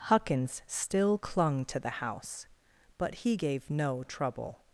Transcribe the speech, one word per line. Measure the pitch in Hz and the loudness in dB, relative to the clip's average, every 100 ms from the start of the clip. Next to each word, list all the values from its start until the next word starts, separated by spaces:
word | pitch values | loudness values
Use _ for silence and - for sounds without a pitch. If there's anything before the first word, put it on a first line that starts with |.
Huckins | - 220 - 135 127 - - | 6 4 4 0 0 -4 -8
still | - - 190 202 208 | -6 0 2 4 2
clung | - - 160 135 | 0 2 2 2
to | 131 139 | -2 -4
the | 120 - | -4 -4
house, | 120 110 - - - - _ _ - - | -6 -6 -10 -14 -14 -20 _ _ -20 -6
but | 175 - 240 | -6 -2 0
he | |
gave | 214 156 135 - | 2 0 -2 -2
no | 151 147 127 | 0 0 -2
trouble. | 131 - 135 120 117 - _ | -6 -2 -2 -2 -8 -10 _